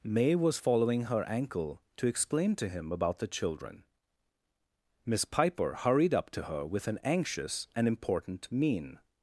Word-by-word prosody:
May 115 +9 +3
was 165 -2 +3
following 120 0 +3
her 115 -3 0
ankle 110 - -4
to 125 - 0
explain 155 - +2
to 105 - -3
him 85 -2 -8
about 90 - -1
the - - -3
children, 80 -2 -5 1.2
Miss 110 -2 +2
Piper 170 +4 +1
hurried 140 +8 +4
up - - +2
to - - -6
her 70 0 -5
with 100 +6 -4
an 110 -2 -2
anxious 165 +4 -1
and 115 0 +3
important 95 -4 -3
mien. 120 - 0
115 Hz, 155 wpm, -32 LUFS, 105-145 Hz, 1.2 s, hurried